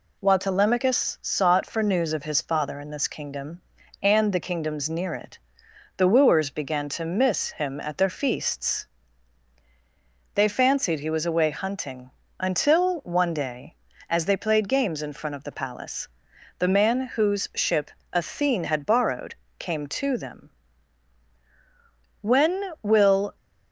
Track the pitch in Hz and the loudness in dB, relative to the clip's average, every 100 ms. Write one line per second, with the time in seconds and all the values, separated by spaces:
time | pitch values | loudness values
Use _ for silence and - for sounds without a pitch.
0 | _ _ 196 190 196 185 208 240 262 247 | _ _ 2 2 2 2 2 2 0 0
1 | - - - - 180 180 - 220 214 180 | -4 -8 -8 0 4 2 0 -2 0 2
2 | 160 156 151 147 - 160 143 143 147 147 | 0 -2 -2 -4 0 -2 -2 -6 -8 -6
3 | - - 147 139 143 170 _ _ _ - | -8 -6 -8 -8 -8 -12 _ _ _ -2
4 | 202 214 214 180 - 175 156 151 151 165 | 2 4 2 0 -2 -2 -2 -4 -4 -4
5 | 185 131 - - _ _ - - - - | -4 -6 -10 -20 _ _ -20 -20 -20 0
6 | 185 233 277 160 143 - 143 151 147 156 | 4 6 6 6 2 -4 -4 -4 -4 -4
7 | 165 185 254 185 - - 143 135 - 156 | -4 2 2 0 -6 -4 -4 -4 -8 0
8 | 190 - 277 151 - - - - - _ | -2 0 -2 -2 -4 -6 -6 -6 -10 _
9 | _ _ _ _ _ _ _ _ _ _ | _ _ _ _ _ _ _ _ _ _
10 | _ _ _ - 208 - 254 277 - 156 | _ _ _ 2 2 4 2 4 0 -2
11 | 151 160 165 165 156 143 190 202 143 127 | 0 -2 0 2 2 0 -6 -6 -8 -10
12 | 127 _ _ _ 185 180 285 330 370 349 | -16 _ _ _ -4 0 4 4 2 -2
13 | - 175 175 156 131 123 131 _ _ - | -2 0 0 0 -4 -8 -16 _ _ -20
14 | - 170 165 196 214 220 208 262 220 151 | -4 -2 0 -2 2 0 2 0 0 -2
15 | 151 139 151 143 143 - 131 123 - - | -6 -6 -8 -6 -10 -6 -8 -8 -10 -12
16 | - _ _ - - _ 180 196 214 247 | -14 _ _ -20 -20 _ 2 4 2 0
17 | 254 - 208 202 - - - 165 147 - | -2 0 0 0 -4 -6 0 -2 -2 -18
18 | _ 180 - - 285 214 156 156 147 240 | _ -4 -4 -2 0 0 0 -2 2 2
19 | 196 123 - - _ _ - 156 147 - | 2 -2 -8 -14 _ _ -6 -6 -6 -4
20 | 277 240 135 - 143 _ _ _ _ _ | -2 -2 -6 -12 -20 _ _ _ _ _
21 | _ _ _ _ _ _ _ _ _ _ | _ _ _ _ _ _ _ _ _ _
22 | _ _ 208 254 320 370 392 320 202 214 | _ _ 2 4 4 0 -6 -6 2 6
23 | 202 196 202 _ _ _ _ | 6 4 0 _ _ _ _